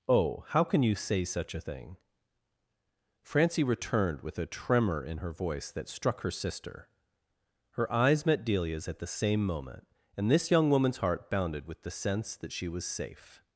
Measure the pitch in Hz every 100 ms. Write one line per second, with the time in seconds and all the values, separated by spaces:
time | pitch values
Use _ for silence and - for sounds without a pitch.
0 | - 120 80 58 - 151 180 160 117 101
1 | - 98 90 - 80 82 - 67 60 92
2 | _ _ _ _ _ _ _ _ _ _
3 | _ _ - 147 165 - 135 117 - 113
4 | 95 69 78 - 80 - - 123 107 78
5 | 67 80 87 78 87 73 - - 64 -
6 | 127 - 90 - 90 - - - - _
7 | _ _ _ _ _ _ _ - 117 117
8 | 131 151 160 147 117 98 82 80 90 80
9 | 87 - 107 107 101 80 65 - _ _
10 | _ - 104 156 - 165 156 139 131 -
11 | 90 85 - 101 90 76 73 78 - -
12 | 104 101 107 - 82 - 90 87 - -
13 | 71 - - - _